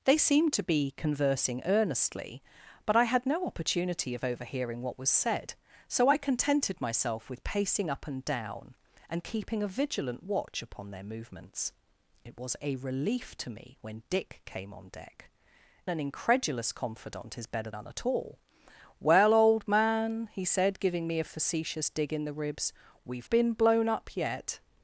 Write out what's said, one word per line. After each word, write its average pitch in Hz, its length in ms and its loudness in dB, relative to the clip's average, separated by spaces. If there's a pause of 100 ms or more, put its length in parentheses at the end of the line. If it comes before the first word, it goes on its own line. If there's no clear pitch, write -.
They 294 120 8
seemed 294 360 4
to 196 100 0
be 147 340 2
conversing 139 680 0
earnestly, 190 760 0 (440)
but 214 100 2
I 233 80 8
had 240 220 2
no 330 200 0
opportunity - 720 -2
of 120 80 -6
overhearing 123 580 -4
what 123 160 -6
was 131 140 0
said; - 420 -2 (340)
so 254 200 4
I 294 100 6
contented 285 640 0
myself 117 480 -2
with 123 140 -8
pacing 202 440 0
up 139 200 -4
and 131 180 -4
down, 110 480 -4 (380)
and 170 120 -2
keeping 214 380 -4
a 208 60 0
vigilant 185 560 -2
watch 185 400 -4
upon - 260 -12
their 98 140 -10
movements. 101 680 -8 (540)
It - 140 -16
was 127 240 -6
a 139 140 -2
relief 135 600 -4
to - 140 -8
me 113 300 -14
when 113 280 -10
Dick - 340 -4
came 98 300 -10
on 95 140 -16
deck. - 420 -16 (600)
An 165 100 -2
incredulous 143 720 0
confidant 113 680 -8
is 117 80 -8
better 113 260 -4
none 107 160 -10
at - 180 -10
all. - 360 -2 (600)
"Well, 185 320 8
old 220 360 6
man," 220 640 2
he 185 120 -4
said, 190 360 2
giving 175 260 0
me 165 140 0
a 156 100 -4
facetious 160 580 -4
dig 151 240 0
in 151 120 -2
the 147 100 -4
ribs, 151 380 -4 (320)
"we've 123 260 -8
been 233 240 4
blown 226 340 4
up - 300 -4
yet." 131 420 -4 (240)